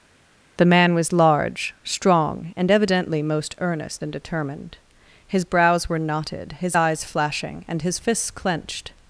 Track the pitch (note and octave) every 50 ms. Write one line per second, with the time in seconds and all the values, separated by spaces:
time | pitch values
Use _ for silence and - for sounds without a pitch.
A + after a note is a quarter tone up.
0 | _ _ _ _ _ _ _ _ _ _ _ - F3 F3 F3 F3+ F3 F3 F3 E3
1 | E3 - F3+ F3 E3 D#3+ D3+ C#3+ B2 A#2+ - - - - - _ _ - - -
2 | - G3 F3+ E3 D3+ D#3+ - - E3 E3 - - F3+ F#3 G3+ G#3+ G#3+ F#3+ F#3 F3+
3 | - - E3 D3+ D3 D#3 D#3 D#3 D3+ - - - F3+ F3 E3+ D#3 - - - -
4 | D#3+ D3+ D3+ D3 - - F3+ D#3+ D3+ C3+ C#3+ - - E3+ - _ _ _ _ _
5 | _ _ _ _ _ _ - F#3+ F3 _ - F3 E3+ E3+ F3 F3 - - E3+ D#3+
6 | D#3+ D#3 D3+ D#3 D#3 - - - - - - - F3+ F3+ F3 F3 E3 D#3+ D#3+ D#3
7 | - - - E3 D3 D3+ D3 - - D3+ D3 D#3+ F3 - E3 D#3+ C#3+ F3+ F3 -
8 | - A#3 A3+ - - - - - - G3 E3+ D#3 - - - - - - - _
9 | _